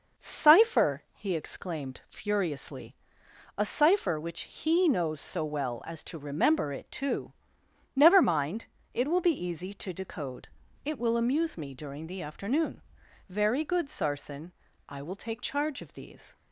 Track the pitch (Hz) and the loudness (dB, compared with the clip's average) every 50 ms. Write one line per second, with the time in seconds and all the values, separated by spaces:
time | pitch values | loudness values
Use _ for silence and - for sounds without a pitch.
0 | _ _ _ _ - - - - - 294 311 381 453 - - 247 190 147 135 143 | _ _ _ _ -14 -12 -12 4 8 8 10 10 8 6 6 4 4 4 2 -4
1 | _ _ _ - - 202 180 156 - - - - - 185 165 156 139 131 131 - | _ _ _ -8 -4 -2 -2 -2 -2 -6 -14 -8 -6 -4 -4 -2 -4 -6 -8 -10
2 | - _ - - - 202 208 208 190 165 143 131 - - 151 131 117 117 - _ | -16 _ -20 -8 -2 0 0 2 2 0 -2 -6 -8 -10 -8 -8 -10 -10 -14 _
3 | _ _ _ _ _ - - - - - _ - 208 - - - 294 320 392 403 | _ _ _ _ _ -20 -20 -20 -20 -12 _ -2 -2 -2 2 4 6 6 6 4
4 | - 202 160 156 156 170 - - - - - - - 311 330 349 381 330 233 180 | 2 -2 -2 -2 -4 -6 -6 -6 -12 -12 -14 -4 0 2 4 4 4 4 4 4
5 | 170 156 156 139 - - - 180 156 151 147 147 135 123 120 113 - - 165 156 | 2 0 -2 -4 -8 -6 -4 -4 -2 -2 -2 -2 -2 -2 -4 -4 -8 -8 -10 -8
6 | - - - 151 139 143 139 156 214 294 320 254 160 143 143 131 - _ - - | -10 -10 -10 -8 -6 -4 0 2 2 2 4 2 0 -4 -4 -6 -8 _ -8 -4
7 | 269 285 233 147 123 - - _ _ _ _ _ _ _ _ _ _ _ _ 262 | -2 -2 -2 -2 -4 -8 -16 _ _ _ _ _ _ _ _ _ _ _ _ 6
8 | 277 339 359 381 277 190 165 151 139 147 185 226 - _ _ _ _ _ _ - | 8 8 8 8 6 4 2 0 0 -2 -4 -8 -10 _ _ _ _ _ _ -2
9 | - - 339 359 339 349 277 - 175 180 170 147 180 190 202 _ - 196 170 185 | 0 0 0 2 2 2 0 0 -2 -4 -4 -4 -6 -8 -8 _ -8 -6 -6 -6
10 | 190 - - 190 147 131 127 120 - - - - - _ - - - 285 311 - | -8 -8 -6 -6 -6 -6 -6 -8 -12 -16 -20 -20 -20 _ -20 -8 -6 -6 -4 0
11 | 240 226 233 233 233 240 269 311 330 320 - - 151 139 135 - 156 139 139 147 | 0 0 2 2 2 2 2 0 0 -2 -2 -6 -8 -8 -8 -8 -8 -8 -6 -6
12 | 160 160 185 190 160 151 - - 196 202 254 320 330 196 117 - - - - - | -8 -8 -6 -6 -6 -8 -8 -6 -4 0 0 0 0 0 -4 -10 -18 -20 -20 -20
13 | - - - - - - 180 208 208 214 240 285 311 - 349 359 311 269 - - | -20 -20 -20 -20 -18 -8 -2 0 0 2 2 0 0 0 0 0 0 -2 -4 -2
14 | 180 147 147 143 - - 143 139 156 175 _ _ _ _ _ _ _ - 143 139 | 0 0 0 -2 -6 -10 -10 -8 -10 -12 _ _ _ _ _ _ _ -12 -10 -8
15 | 143 156 196 - - 226 220 226 - - - 285 294 311 277 - 165 143 - 139 | -6 -6 -8 -6 -6 -8 -6 -6 -6 -4 -2 -2 -2 -2 -4 -8 -12 -12 -10 -12
16 | 131 - - - - - - _ _ _ | -12 -12 -14 -16 -18 -20 -20 _ _ _